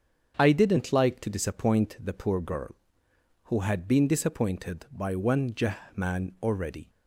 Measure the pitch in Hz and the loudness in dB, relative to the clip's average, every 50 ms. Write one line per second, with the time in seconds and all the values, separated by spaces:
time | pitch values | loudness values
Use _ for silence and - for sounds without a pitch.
0 | _ _ _ _ _ _ _ - 143 147 151 143 214 196 196 139 - - - 131 | _ _ _ _ _ _ _ 4 4 4 6 6 4 4 4 0 0 2 2 4
1 | 131 127 127 - - 107 104 104 - 104 - - - 113 110 110 107 104 - - | 4 2 0 -2 -8 -6 -4 -2 -4 -4 -4 0 2 4 4 4 2 0 -2 -10
2 | 101 95 90 - - 104 98 92 87 87 90 73 62 - - _ _ _ _ _ | -8 -10 -8 -4 -2 -2 -2 -2 -2 -4 -6 -6 -6 -10 -14 _ _ _ _ _
3 | _ _ _ _ _ _ _ _ _ - 123 107 92 104 104 87 87 98 127 139 | _ _ _ _ _ _ _ _ _ -4 -2 -2 0 0 -2 -2 0 2 2 4
4 | 143 139 156 151 - 165 - - 117 101 92 - - 90 90 80 - _ - 87 | 4 4 2 0 -2 -4 -2 -2 -2 -2 -2 -4 -6 -10 -10 -10 -14 _ -10 -6
5 | 98 98 95 92 95 117 131 139 135 123 107 - 117 110 101 - - - - 98 | -4 -4 -4 -2 0 0 0 0 0 -4 -2 -2 -2 -2 -2 -6 -12 -12 -6 -4
6 | 92 90 90 92 92 90 - _ - 113 107 95 87 78 71 76 80 _ _ _ | -2 -2 -2 -2 -4 -6 -8 _ -4 -4 -2 -2 -4 -6 -8 -12 -18 _ _ _
7 | _ | _